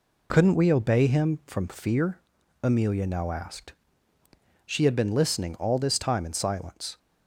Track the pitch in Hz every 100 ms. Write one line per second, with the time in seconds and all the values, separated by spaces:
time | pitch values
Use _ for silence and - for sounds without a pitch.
0 | _ _ _ 160 185 165 175 143 113 117
1 | 135 147 156 156 - - 87 - 107 123
2 | 175 180 _ _ _ _ 127 117 110 101
3 | 95 90 85 82 80 - - _ _ _
4 | _ _ _ _ _ _ - - 151 123
5 | 104 113 156 - 87 80 104 127 139 -
6 | - 117 85 87 98 98 87 _ - -
7 | _ _